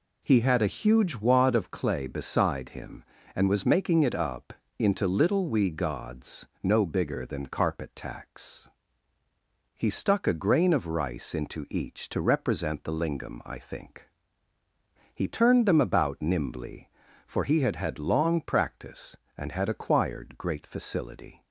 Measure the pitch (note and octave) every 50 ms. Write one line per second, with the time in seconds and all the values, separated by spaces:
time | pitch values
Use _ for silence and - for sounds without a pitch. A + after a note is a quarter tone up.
0 | _ _ _ _ _ - C#3 A#2+ A2+ C3+ B2+ A#2 A2 G2 - - - G#3+ A3 A3+
1 | G#3+ F3 C3+ G#2 G2+ A#2+ B2+ B2+ C3 C3 A2+ A2+ F#2+ _ - - - A#2 F#2 D2
2 | C2+ B1 B1+ D2+ C#2+ - - C3 G2+ F2 D2 C2+ B1+ - - B1+ A1+ G#1+ A1 A#1+
3 | - _ _ _ _ - - - G2 G2 G2+ G2+ - B2+ C#3+ F#3+ F#3 - E3 E3
4 | D3+ A#2+ - E2+ E2 C#2+ B1 B1 _ _ - _ _ _ _ - A#2 G2+ F#2+ -
5 | G#2+ F2+ F#2 G#2 D3+ F3 G3+ G3 F#3 D#3 A2+ G#2+ G2+ F#2 D#2+ D#2 F2+ D#2+ D2 B1
6 | A#1 A#1 B1+ B1+ - - - - - _ _ _ - F#2 G#2 A2+ G2+ E2 - F#2+
7 | F2+ C#2+ C#2+ B1+ B1+ B1+ C#2+ C#2 C#2+ - - - F#2+ E2 - - - - _ -
8 | - C2 A1+ - - _ _ - - - - - - - _ _ _ _ _ _
9 | _ _ _ _ _ _ _ _ _ _ _ _ _ _ _ _ - G#2+ - -
10 | - - G3+ - - - F2 D#2+ F2 G2 A#2+ D3+ F3+ F#3 E3 B2 E2+ E2 D#2+ D#2+
11 | D2 B1+ A#1+ A#1 - - - D#2+ D2+ - - D#2 C#2+ - - F2 C#2 - _ -
12 | - - - F2 D#2+ G#2 C#3 - _ - G#2+ D#2+ E2 D#2 D#2 D2+ _ E2 D#2+ D#2+
13 | E2 D#2 D2 C2 - A1 A#1 A#1 - - B1+ B1 - - - A1+ G1+ - _ -
14 | - _ _ _ _ _ _ _ _ _ _ _ _ _ _ _ _ _ _ _
15 | _ _ _ - G2 F2 - - A#3 A#3+ B3+ B3 A3+ G3+ E3+ D#3 B2+ F2+ - F2+
16 | D#2 D2 C#2 _ D2+ D#2+ F#2 E2 C#2+ B1+ A#1 B1+ A#1+ A1 G#1+ A#1 - _ _ _
17 | _ _ - - _ _ - G2+ E2 - D3+ D#3+ C3+ A2+ F2 - F#2+ E2 - -
18 | D2 D#2+ G#2 C3 D#3 E3 E3+ E3 - - - A2+ E2 - _ _ - - - -
19 | - - - _ _ _ _ - C#2+ F2 E2+ F#2 G2 G2+ G#2+ _ - - D#3 C3+
20 | F#2+ C#2 A1+ A1+ A1+ - - _ - F2 D#2 D2+ - _ - - - - - F2
21 | B1+ A#1 A#1 A#1 A#1 G#1+ - - _ _